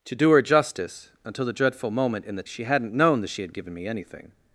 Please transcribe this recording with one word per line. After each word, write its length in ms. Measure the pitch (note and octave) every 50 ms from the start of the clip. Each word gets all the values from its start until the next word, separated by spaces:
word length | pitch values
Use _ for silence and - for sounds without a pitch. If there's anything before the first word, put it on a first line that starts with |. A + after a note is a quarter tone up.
| _
To 100 | - B2+
do 160 | A2+ D3 D#3+
her 100 | D#3 C#3+
justice, 720 | B2 - D3+ D3+ - - - - F2+ E2 - - - _ _ _ _
until 220 | A2 G2+ - C3
the 80 | A#2+ G#2+
dreadful 380 | - C#3 C3 B2+ - - A2
moment 340 | G#2 B2+ C3 B2 A2 G#2 -
in 100 | G#2 G2+
the 80 | F#2+ F2+
she 180 | - - - A#2
hadn't 300 | A2+ C#3+ C3+ A#2+ G#2+ G#2+
known 280 | C3 D#3+ E3 D3 A#2+
that 80 | G2+ F2+
she 120 | - -
had 120 | G2 F2 -
given 200 | G2+ E2+ F2+ F2
me 140 | E2+ F2
anything. 440 | G#2 A2+ G#2 E2+ _ - D2 - - _ _ _ _